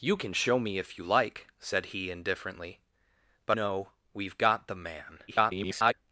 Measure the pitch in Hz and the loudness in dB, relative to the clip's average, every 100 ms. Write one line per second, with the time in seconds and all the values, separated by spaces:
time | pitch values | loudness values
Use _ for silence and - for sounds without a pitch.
0 | 127 202 110 87 - 127 110 95 90 - | 2 0 0 0 4 4 2 -4 -6 -10
1 | 85 117 113 - - _ - 95 - 98 | 2 4 4 -6 -20 _ -2 -2 -2 -8
2 | 92 87 90 92 95 92 85 - _ _ | -6 -4 -4 -4 -4 -10 -14 -14 _ _
3 | _ _ _ _ - 110 104 98 98 _ | _ _ _ _ -2 0 0 -2 -6 _
4 | _ - 95 - 113 113 - 92 82 78 | _ -8 -8 2 2 2 -4 -10 -10 -12
5 | - 80 - - 110 92 98 - 110 - | -14 -20 -2 2 2 2 -4 2 2 2
6 | _ | _